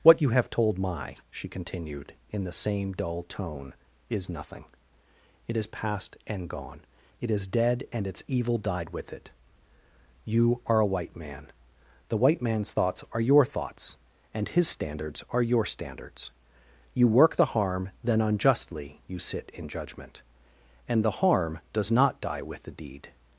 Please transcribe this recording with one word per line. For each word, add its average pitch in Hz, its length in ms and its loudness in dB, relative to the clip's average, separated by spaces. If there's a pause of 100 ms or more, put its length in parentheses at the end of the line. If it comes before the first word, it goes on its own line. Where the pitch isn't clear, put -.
"What 165 160 10
you 143 100 2
have 117 200 2
told 107 300 0
my," 90 360 -4 (140)
she - 180 -10
continued, 82 680 -8 (160)
in 101 120 -2
the 92 80 -4
same 101 400 0
dull 87 300 -4
tone, 76 540 -8 (340)
"Is 104 200 -4
nothing. 80 360 -10 (800)
It 113 80 -4
is 110 120 0
past - 580 -6
and 92 240 -6
gone. 69 360 -10 (340)
It 117 100 -4
is 101 160 0
dead, 120 460 0
and 104 160 -2
its - 200 -4
evil 120 300 0
died 90 320 -4
with 80 240 -8
it. - 160 -16 (960)
You 117 380 2
are 113 160 4
a 107 80 4
white 92 280 -2
man. 71 360 -12 (560)
The 117 80 -2
white 120 240 4
man's 110 320 0
thoughts 92 400 0
are 113 80 -2
your 135 240 6
thoughts, - 540 -4 (340)
and 104 160 -4
his 180 220 2
standards 78 580 -4
are 123 140 0
your 117 240 2
standards. 69 680 -8 (640)
You 123 120 6
work 123 300 6
the 156 160 2
harm, 95 380 0 (120)
then 113 200 2
unjustly 107 840 0
you 90 120 -8
sit - 340 -2
in 78 160 -10
judgment. - 540 -10 (680)
And 113 160 2
the 110 160 0
harm 87 400 2 (140)
does 107 180 0
not 127 300 2
die 76 200 -6
with 76 200 -10
the - 100 -14
deed. 71 400 -14 (260)